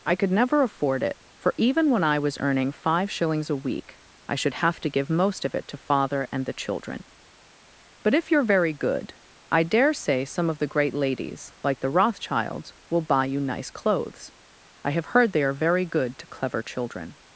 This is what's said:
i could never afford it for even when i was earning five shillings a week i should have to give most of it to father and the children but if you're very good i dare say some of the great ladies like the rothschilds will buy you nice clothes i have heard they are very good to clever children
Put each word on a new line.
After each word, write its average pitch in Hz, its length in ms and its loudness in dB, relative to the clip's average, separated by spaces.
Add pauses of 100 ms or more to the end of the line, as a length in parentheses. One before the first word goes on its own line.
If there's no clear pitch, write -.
i 160 120 2
could 185 160 0
never 254 320 4
afford 135 400 0
it - 140 -2 (200)
for - 200 0
even 269 340 4
when 208 120 2
i 151 140 4
was 147 220 -2
earning 135 320 0
five 175 400 0
shillings 156 380 -2
a 151 60 0
week 135 440 -6 (280)
i - 80 -2
should 135 200 -2
have - 240 0
to 156 100 -2
give 139 200 -2
most 180 360 0
of 135 80 -2
it - 140 -6
to - 100 -12
father 139 540 0
and 131 160 -2
the 131 120 -8
children - 460 -6 (960)
but 214 140 2
if 330 160 0
you're 254 240 4
very 170 180 2
good 113 400 -2 (360)
i 165 120 4
dare 233 320 4
say 131 320 0
some 170 240 -2
of 151 80 -2
the 147 140 -2
great 147 240 0
ladies 135 580 -4 (100)
like 139 180 0
the 135 100 -2
rothschilds 156 840 0 (160)
will 170 140 0
buy 135 220 2
you 135 140 -4
nice 135 300 -4
clothes - 640 -4 (520)
i 139 60 -2
have 156 240 -4
heard 240 200 4
they 147 100 2
are 139 240 0
very 180 180 2
good 135 320 -2
to - 100 -18
clever 117 360 -4
children 90 520 -8 (200)